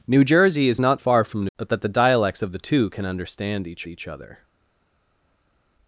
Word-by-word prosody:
New 135 +3 +5
Jersey 155 -2 +4
is 120 +1 -1
not 130 +2 +2
far 120 -4 +2
from 105 -2 -7
New 95 - -6
But - - -10
that - - -2
the 110 - -4
dialects 120 -3 +2
of 95 -5 -6
the 95 - -10
two 130 - 0
can 100 +1 -10
understand 95 +1 -7
each 85 +1 -13
each 85 0 -14
other. - - -16
110 Hz, 195 wpm, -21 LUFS, 95-130 Hz, -, New